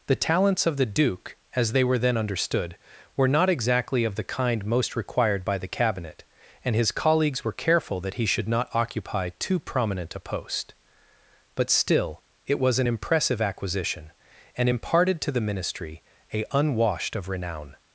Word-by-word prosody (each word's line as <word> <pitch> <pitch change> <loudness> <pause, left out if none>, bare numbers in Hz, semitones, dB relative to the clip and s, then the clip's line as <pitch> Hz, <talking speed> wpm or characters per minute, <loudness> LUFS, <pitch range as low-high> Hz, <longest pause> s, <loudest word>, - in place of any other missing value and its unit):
The 135 - +4
talents 185 +6 +3
of 165 -4 +1
the 135 - +3
Duke, 115 -3 -1 0.2
as 120 -3 +1
they 130 - +5
were 125 0 +2
then 125 0 +2
understood, 100 -5 -2 0.4
were 135 - +4
not 150 +8 +4
exactly 125 -4 +2
of 110 -3 -2
the - - -3
kind 120 -5 -1
most 120 +3 0
required 110 -4 0
by 100 - 0
the 95 - -7
cabinet, 95 -7 -2 0.4
and 120 -4 +1
his 115 -1 +3
colleagues 155 -4 +2
were - - -2
careful 165 - +1
that 95 +1 -5
he 120 - -1
should 110 0 +1
not 115 +2 -1
occupy 110 -5 -2
too 185 - 0
prominent 105 - -3
a - - -6
post; - - -5 0.8
but - - -1
still - - +3 0.2
it 140 - +1
was 130 -1 +3
an 130 - +2
impressive 120 +1 +1
acquisition, 95 -5 -3 0.4
and 125 0 +2
imparted 170 +8 +2
to 145 - -1
the 125 - 0
ministry 90 -6 -4 0.3
a 110 0 0
unwashed 115 - +1
of 95 -3 -6
renown. 85 -6 -7
115 Hz, 170 wpm, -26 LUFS, 100-130 Hz, 0.8 s, they